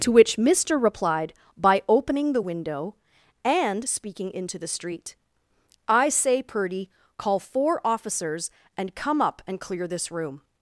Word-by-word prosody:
To 245 - +3
which 230 -1 +8
Mister 315 - +4
replied, 170 - 0 0.2
by 195 0 +5
opening 285 +5 +3
the 240 - +2
window, 170 -2 -6 0.5
and 245 - +1
speaking 195 -5 -4
into 185 +1 -7
the 165 -1 -10
street, 170 +1 -7 0.7
"I 240 +6 +5
say, 265 -2 +4
Purdy, 190 -5 -5 0.3
call 200 -2 0
four 290 - -1
officers 180 -8 -2 0.3
and 190 -1 -7
come 295 -1 0
up - - 0
and 190 0 -7
clear 180 -2 -6
this 175 -2 -4
room." 155 -4 -7
195 Hz, 145 wpm, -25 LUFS, 175-250 Hz, 0.7 s, which